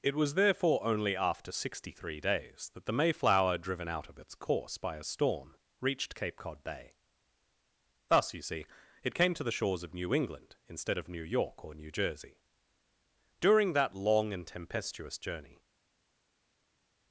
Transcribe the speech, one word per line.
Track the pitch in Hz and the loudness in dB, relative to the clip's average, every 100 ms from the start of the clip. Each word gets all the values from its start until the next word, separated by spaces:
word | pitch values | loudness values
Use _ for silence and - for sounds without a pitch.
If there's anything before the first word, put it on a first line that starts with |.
It | 143 | 2
was | 143 147 | 2 2
therefore | 156 202 185 170 131 | 4 4 4 4 4
only | 110 107 104 | 4 2 2
after | 95 90 85 - | 2 2 0 -4
sixty | - - - - | -6 -6 -8 -14
three | - 85 78 | -8 -8 -2
days | 87 95 76 - - | 0 0 -2 -14 -14
that | 113 | -8
the | - | -2
Mayflower, | 117 170 151 120 95 92 87 | 2 2 4 6 6 6 2
driven | 87 87 85 | -2 -4 -4
out | 80 - | -6 -8
of | - | -18
its | - | -18
course | - - 127 62 - | -12 -2 -2 -2 -8
by | 92 | -6
a | 78 | -6
storm, | - - 143 80 67 - _ _ | -10 0 0 0 -8 -20 _ _
reached | 131 131 - | -4 -2 -6
Cape | - 92 - | -4 -6 -6
Cod | 87 76 | -10 -8
Bay. | - 73 - _ _ _ _ _ _ _ _ _ _ _ _ | -8 -8 -12 _ _ _ _ _ _ _ _ _ _ _ _
Thus, | 165 - | 4 4
you | 85 | -10
see, | - 80 - - - _ | -8 -8 -8 -20 -20 _
it | 127 | -6
came | - 180 | 0 0
to | 170 | 2
the | 127 | -4
shores | - 104 90 | 0 0 0
of | 85 | -4
New | 90 90 | -6 -2
England | 143 131 71 - - _ | 0 -2 -6 -14 -20 _
instead | 82 - 92 | -8 -4 -4
of | 85 | -4
New | 87 | -8
York | 82 123 95 - | -4 -2 -2 -6
or | 80 | -14
New | 76 78 | -12 -8
Jersey. | 104 95 73 - _ _ _ _ _ _ _ _ _ _ _ | -2 -2 -2 -14 _ _ _ _ _ _ _ _ _ _ _
During | 180 214 202 | 4 4 4
that | 143 135 | 2 0
long | 98 101 107 107 | 0 4 4 4
and | 95 | -4
tempestuous | 87 90 85 104 - - 76 - | -6 -10 -6 -6 -6 -10 -10 -8
journey | - 82 67 - _ _ _ _ _ _ _ _ _ _ _ _ _ _ _ | -6 -6 -10 -20 _ _ _ _ _ _ _ _ _ _ _ _ _ _ _